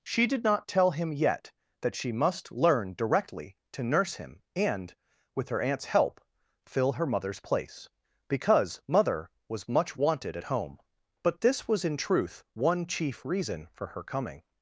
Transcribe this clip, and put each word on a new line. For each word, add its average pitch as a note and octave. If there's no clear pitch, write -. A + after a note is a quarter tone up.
She -
did A#3+
not G#3
tell F#3
him D#3+
yet C#3
that A#2+
she -
must C#3+
learn A#2+
directly A2
to C3
nurse D3+
him, -
and, A2+
with C3
her A2+
aunt's C3+
help, -
fill C3
her D#3
mother's G2
place, -
because C3
mother C3
was A2
much C#3+
wanted C3
at E2+
home: E2+
but E3+
this C4
was G#3+
in D3+
truth C3
one E3+
chief D3
reason A2
for F#2+
her F2+
coming. G2+